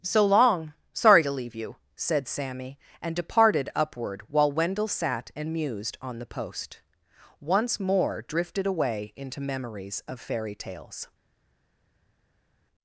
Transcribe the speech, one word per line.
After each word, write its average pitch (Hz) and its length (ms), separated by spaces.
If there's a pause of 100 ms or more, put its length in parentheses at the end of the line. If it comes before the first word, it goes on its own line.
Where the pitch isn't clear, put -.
"So 214 220
long. 196 480 (200)
Sorry 196 300
to 143 80
leave 123 240
you," 110 220 (180)
said 143 320
Sammy, 131 520 (220)
and 165 140
departed 175 600
upward, 117 520
while 147 240
Wendell 185 360
sat 131 480
and 156 160
mused 135 500
on 123 180
the 120 60
post. - 560 (600)
Once 196 380
more 175 420
drifted 175 440
away 127 500
into 135 260
memories 120 680
of 127 120
fairy 110 360
tales. - 540 (1800)